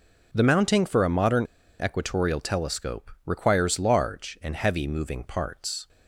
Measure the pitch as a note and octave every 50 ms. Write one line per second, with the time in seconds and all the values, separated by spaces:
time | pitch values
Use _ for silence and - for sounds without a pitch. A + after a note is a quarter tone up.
0 | _ _ _ _ _ _ - A2+ A2+ B2+ D3 F#3 G3+ - G#3+ G3+ F#3+ - - A#2
1 | F#2+ F2 F2 F2+ G2 A2+ A#2+ A#2+ A2+ - _ _ _ _ _ - - F#2+ - F2+
2 | E2+ - - F#2 F2+ E2+ D#2 D2 - - G2+ F2+ E2 C#2+ - - - C#2 A#1+ G#1+
3 | _ - - _ _ - F2 - - A#2 G#2 F#2 F2+ F2 - - F#2 G#2+ A#2+ G2
4 | C2 A1 - - - - - _ - D#2+ D2+ - - G#2+ F2 E2+ C#2+ D2 D2+ D#2+
5 | D#2 - C#2 B1 B1 - - F#2 D#2+ - - _ - - - - - _ _ _
6 | _